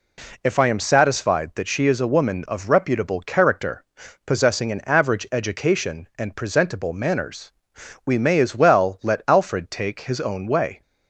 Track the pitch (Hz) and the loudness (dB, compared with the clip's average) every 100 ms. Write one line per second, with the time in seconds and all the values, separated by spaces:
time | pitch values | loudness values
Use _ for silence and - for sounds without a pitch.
0 | _ - - - 127 127 131 107 - 139 | _ -20 -20 -4 -2 2 2 0 4 4
1 | 143 131 - 85 80 - 95 - 139 123 | 6 2 0 -2 -2 -8 -6 0 0 0
2 | 120 151 123 95 - 101 95 170 180 113 | 0 0 0 -4 -6 -8 2 2 2 -4
3 | 95 92 - - 170 107 87 - _ _ | -2 -6 -2 2 2 2 -6 -8 _ _
4 | - _ - 135 127 - 113 101 - 151 | -20 _ -6 2 2 2 -4 -6 0 2
5 | 139 110 - 123 107 98 147 190 90 80 | 2 -2 -2 -6 -4 -4 -2 -2 -4 -10
6 | 90 - 107 - 110 147 175 107 92 90 | -16 -10 -10 -8 -2 0 0 -4 -6 -4
7 | 139 156 67 - - _ _ - - - | -4 -4 -6 -12 -20 _ _ -20 -20 -8
8 | - 120 131 175 123 110 165 113 95 95 | -2 2 2 2 2 4 6 6 2 -2
9 | 110 107 - 170 185 98 85 - 101 - | -2 -2 4 2 4 -6 -6 -6 -6 -6
10 | - 123 - 95 98 156 101 - _ _ | -8 -4 -4 -6 -2 -2 -2 -8 _ _